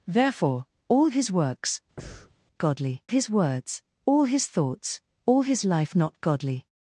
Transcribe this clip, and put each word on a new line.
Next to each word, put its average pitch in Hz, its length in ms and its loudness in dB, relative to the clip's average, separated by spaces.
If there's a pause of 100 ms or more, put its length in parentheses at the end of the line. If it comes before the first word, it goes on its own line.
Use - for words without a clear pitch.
Therefore 175 580 0 (220)
all 285 220 4
his 247 220 -2
works, 147 500 -2 (760)
godly 135 480 -2
his 247 240 -2
words, 151 520 -2 (240)
all 285 200 4
his 262 220 0
thoughts, - 520 -4 (260)
all 262 160 4
his 262 220 -2
life 165 320 0
not 160 260 2
godly. 135 440 -2 (160)